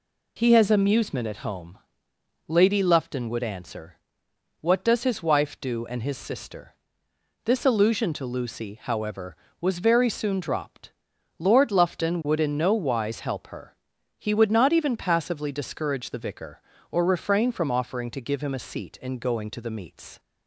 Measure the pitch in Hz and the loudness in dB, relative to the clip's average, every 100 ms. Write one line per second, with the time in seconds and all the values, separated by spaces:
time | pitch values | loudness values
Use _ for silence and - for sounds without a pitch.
0 | _ _ _ - 240 233 202 208 196 226 | _ _ _ 0 6 6 6 4 4 2
1 | 220 127 113 104 123 95 85 98 _ _ | 2 -2 -4 -4 -6 -6 -10 -18 _ _
2 | _ _ _ _ - 165 185 202 185 165 | _ _ _ _ -2 4 4 4 4 4
3 | - 131 117 117 117 92 87 90 82 _ | 2 -6 -4 -4 -4 -6 -10 -14 -14 _
4 | _ _ _ _ _ _ 160 185 - 233 | _ _ _ _ _ _ 0 2 2 2
5 | 262 220 160 147 147 - 131 117 117 123 | 0 -2 2 2 0 -4 -4 -4 -4 -4
6 | 123 135 - 120 - 76 - _ _ _ | -4 -6 -8 -10 -10 -14 -16 _ _ _
7 | _ _ _ _ - 247 269 220 214 220 | _ _ _ _ -2 2 2 4 4 4
8 | 196 147 127 123 120 - 107 104 - 113 | -2 -2 -4 -4 -4 -6 -10 -8 -4 -2
9 | 107 98 90 - _ _ 180 175 214 240 | -2 -6 -12 -14 _ _ -4 0 2 4
10 | 247 - 208 190 160 107 85 _ - _ | 2 0 -2 -2 -2 -4 -6 _ -20 _
11 | _ _ _ _ 170 240 269 196 175 - | _ _ _ _ 4 4 6 4 4 2
12 | 165 175 147 151 151 147 170 220 151 117 | -2 0 0 0 0 2 2 2 0 0
13 | 107 117 131 101 - 80 - _ _ _ | -2 -4 -4 -6 -6 -14 -14 _ _ _
14 | _ _ 208 208 214 220 269 330 294 233 | _ _ -2 2 4 4 4 2 0 -2
15 | - 170 - 151 147 139 135 - 151 135 | 0 0 0 -4 -4 -4 -8 -4 -2 -2
16 | - 123 113 - 78 78 _ _ _ 160 | -4 -6 -6 -8 -14 -14 _ _ _ 0
17 | 175 180 - 202 247 - 147 123 127 123 | 0 0 0 0 0 -2 0 0 -2 -6
18 | 120 135 120 139 143 135 - 139 92 - | -6 -8 -4 -4 -2 -6 -6 -10 -10 -10
19 | 131 127 127 117 107 120 113 110 82 - | -8 -4 -2 -2 -4 -6 -6 -6 -8 -14
20 | - - _ _ | -20 -20 _ _